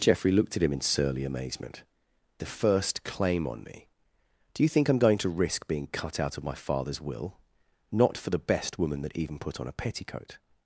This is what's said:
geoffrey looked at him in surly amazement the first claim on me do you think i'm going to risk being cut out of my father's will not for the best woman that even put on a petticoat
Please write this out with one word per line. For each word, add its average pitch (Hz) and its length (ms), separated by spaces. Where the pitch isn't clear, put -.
geoffrey 95 300
looked - 260
at 87 60
him 73 100
in 69 80
surly 67 420
amazement 65 600
the 80 60
first - 580
claim 87 440
on 57 160
me - 240
do - 100
you 160 60
think 147 200
i'm 131 100
going 110 200
to 95 100
risk 85 380
being 73 200
cut - 320
out 71 180
of 71 60
my 71 120
father's 67 440
will 71 380
not 113 260
for - 140
the 87 80
best - 400
woman 73 240
that 76 120
even 76 240
put - 200
on 62 80
a 65 40
petticoat - 680